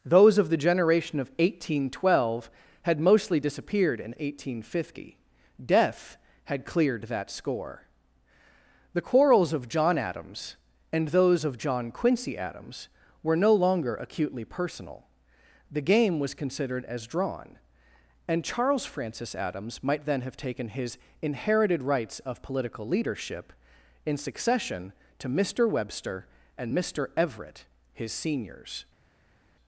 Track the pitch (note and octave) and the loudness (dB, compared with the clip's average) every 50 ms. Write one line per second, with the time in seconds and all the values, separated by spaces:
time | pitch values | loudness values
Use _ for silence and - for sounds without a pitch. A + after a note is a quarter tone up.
0 | _ C3 D#3 F#3 G#3 A3 F#3+ G#3 F#3 D#3 E3 D#3 C3+ E3+ F3 F#3 E3+ D#3+ E3 E3+ | _ 6 8 10 10 10 10 6 4 2 2 2 4 2 4 4 4 4 4 4
1 | D#3 - - D3 C3 - - - E3 G3 - - - - D#3 C#3+ C#3 C3 - - | 2 0 -4 -4 -4 -4 2 2 2 2 2 -4 -6 -2 -2 -2 -2 -2 -4 0
2 | - F#3 F3+ C#3+ B2 A2+ A2+ A#2+ - - _ - - - _ _ - E3+ E3 D3 | 4 4 4 4 4 0 -2 -4 -8 -12 _ -20 -20 -20 _ _ -2 0 0 4
3 | D#3+ F3+ G#3 G#3+ - - F3+ D3 C3 D3 - - A#2+ - G#3 G#3 F#3+ D#3 B2 G#2+ | 6 6 6 6 4 2 0 0 0 0 -4 -4 -8 -2 0 2 2 2 0 -2
4 | D#2+ A2 B2 - D#3 C#3+ D3 C#3+ - C#3+ B2 A2+ - - - E3+ D#3 - - - | -6 -10 -8 -6 -6 -6 -6 -6 -8 -8 -8 -8 -8 -4 -4 -4 -4 -4 -10 -16
5 | - G2 - _ _ _ _ _ _ _ _ - C3 A#2 F3 A3 G3+ B2 - - | -16 -16 -18 _ _ _ _ _ _ _ _ -16 0 2 4 4 4 2 -2 -8
6 | - - - - _ _ _ _ _ - C3+ C#3 C#3 - - E3+ D#3+ C#3 B2 A2 | -18 -20 -20 -20 _ _ _ _ _ -6 -6 -6 -6 -2 0 2 2 2 0 -4
7 | G#2 A2 B2 G#2 G2+ - - - - D3 B2+ G#2 E2+ C2+ C2 - - _ _ _ | -6 -6 -4 -6 -6 -6 -12 -8 -6 -6 -6 -4 -6 -8 -12 -14 -18 _ _ _
8 | _ _ _ _ _ _ _ _ _ _ _ _ _ _ _ _ _ _ - F3 | _ _ _ _ _ _ _ _ _ _ _ _ _ _ _ _ _ _ -6 -6
9 | - - - C4 C#4+ C#4+ B3+ G#3 F3+ C3 D#3+ C#3+ B2 A2+ - D#3+ D#3 E3+ F3 D3 | -4 2 4 6 6 8 6 6 6 2 0 -4 -4 -4 -2 0 2 2 2 0
10 | A2 F#2 F2 F2 E2 D#2 G2+ - - - - _ _ _ _ _ _ _ - D#3+ | -2 -4 -6 -8 -12 -12 -14 -14 -14 -14 -16 _ _ _ _ _ _ _ -2 -2
11 | D#3+ D3 C#3+ F#3 F#3 F3+ F3+ D#3+ C#3 D3+ B2+ A#2 - D3+ B2+ B2 A#2+ A#2 - - | -2 2 4 4 6 6 4 4 2 -4 -4 -4 -4 -2 -2 -2 -4 -6 -6 2
12 | - A#3+ B3+ A3+ - - A2+ - F#2 E2+ - - - - - - - _ _ _ | 2 2 2 2 -2 -8 -6 -6 -6 -8 -8 -12 -16 -14 -14 -16 -16 _ _ _
13 | _ _ _ _ - D#3 D#3+ E3 F#3+ A3 A3 G3 F3+ F#3 F#3+ F3+ D3 A#2+ A2 - | _ _ _ _ -2 0 2 4 4 4 4 6 4 2 2 2 0 -2 -4 -4
14 | B2+ - - - D3+ - - B2 A2 - - - F3+ E3 - - F2+ D#2 B1 G#1 | -8 -10 -2 -2 -2 -2 -2 -8 -10 -8 -6 -6 -6 -6 -6 -12 -14 -14 -14 -16
15 | _ _ _ _ _ _ _ _ _ _ _ _ _ _ C#3 D3+ C#3 D#3 G3 A3+ | _ _ _ _ _ _ _ _ _ _ _ _ _ _ -6 -4 2 4 4 6
16 | A#3 G3+ F3 D3+ C#3+ C3+ - - D3+ C3 C3 - C#3+ B2 B2+ B2+ B2 - A#2+ A#2+ | 6 4 2 0 -2 -2 -4 -6 -6 -6 -4 -4 -4 -4 -4 -6 -6 -6 -8 -8
17 | A2 A2+ - E3+ G3 D3+ F2+ - - - - - _ _ _ _ _ _ _ _ | -8 -6 -4 -2 -2 -2 -4 -8 -12 -16 -20 -20 _ _ _ _ _ _ _ _
18 | _ _ _ _ _ - E3 E3+ D#3 - - - A#3+ C4+ C#4+ B3+ - - - D#3+ | _ _ _ _ _ -2 -2 -2 -2 -4 -2 0 0 2 0 0 -2 -6 -8 -8
19 | B2 A2 - - A#2+ - - F#2 G2 F2+ F#2 G2 G#2 A#2 - - - C3+ D3 D3+ | -8 -8 -8 -8 -10 -8 -6 -4 -4 -4 -4 -6 -8 -8 -10 -4 -2 -2 -2 0
20 | D3 D3 C#3+ C3 B2 B2+ - - - B2+ A#2+ - A#2+ A2 - C3+ B2 A#2+ - - | 0 -2 -2 -2 -4 -8 -10 -8 -8 -8 -6 -6 -8 -6 -6 -6 -6 -6 -8 -12
21 | _ _ _ _ - D3+ C#3+ C3+ - G#3 G#3+ A3 A3 F#3+ F3 D3+ B2+ C#3 C#3+ B2+ | _ _ _ _ -6 -4 -4 -4 0 0 2 2 4 2 0 0 0 0 0 0
22 | A2+ - - - - C3 A#2+ - - - C3 C3+ A#2+ A#2 - - G#2+ A2+ D#3+ A3 | -2 -6 -10 -10 -8 -8 -8 -8 -8 -4 -4 -4 -4 -4 -6 -8 -4 -2 0 0
23 | A3+ C3+ G#2 - - - F#2+ E2+ - - - _ _ _ - - _ _ _ _ | 0 -2 -4 -4 -6 -8 -8 -10 -10 -16 -20 _ _ _ -20 -20 _ _ _ _
24 | _ D3+ D3 C#3+ - C#3 - - - A#3 B3 A#3+ - - G#2+ F2+ F2+ F#2+ - _ | _ -4 -4 -4 -4 -8 -8 -4 0 0 0 0 -2 -6 -8 -8 -8 -12 -16 _
25 | _ _ _ _ - B2+ B2+ E3+ G3+ - - - A#3 A3 E3 A#2+ G#2+ G#2 - - | _ _ _ _ -6 -2 0 0 -2 -2 2 0 2 2 2 0 -2 -4 -8 -10
26 | - A2 F#2+ F#2+ - _ _ _ _ _ _ - B2+ A2+ B2+ F3 F3 - - - | -8 -6 -8 -8 -10 _ _ _ _ _ _ -8 -6 -2 -2 -2 -2 -2 -4 -6
27 | C#3 - - D#3+ E3+ D#3 A2 G#2+ E2 D#2 - - - _ _ _ _ _ _ - | -6 -2 0 0 0 0 -2 -12 -16 -16 -16 -20 -20 _ _ _ _ _ _ -8
28 | A#2 A2 - - - D#3+ D3+ C3 A2 E2+ - - - - - - - _ _ _ | -8 -8 -8 -6 -4 -2 -2 -2 -4 -8 -12 -16 -14 -14 -14 -14 -14 _ _ _
29 | _ _ _ _ _ _ _ _ _ _ _ _ _ | _ _ _ _ _ _ _ _ _ _ _ _ _